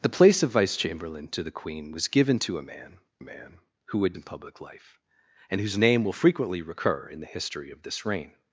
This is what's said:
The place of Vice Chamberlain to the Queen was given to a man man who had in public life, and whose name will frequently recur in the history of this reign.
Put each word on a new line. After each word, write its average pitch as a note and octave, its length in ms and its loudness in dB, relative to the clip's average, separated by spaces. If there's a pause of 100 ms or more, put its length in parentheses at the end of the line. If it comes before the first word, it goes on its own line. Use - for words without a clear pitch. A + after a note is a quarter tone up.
The B2 60 2
place F#3 320 8
of D3 80 2
Vice G#2+ 280 2
Chamberlain D#2+ 500 -6
to - 160 -6
the D#2 80 -6
Queen D#2 400 -8
was D#2+ 160 -6
given C3+ 320 4
to F2+ 180 -2
a C#2+ 60 -6
man - 340 -16 (240)
man - 360 -16 (300)
who G#2+ 160 0
had F2+ 120 2
in D2 60 -12
public - 380 -14
life, - 400 -20 (500)
and G2 120 -2
whose G2+ 160 -4
name A#2 260 4
will F#2+ 80 0
frequently G2+ 500 2
recur D#2 460 -2
in D2+ 140 -12
the - 120 -14
history C#2+ 380 -8
of C#2+ 120 -20
this - 200 -10
reign. F#2 300 -6 (180)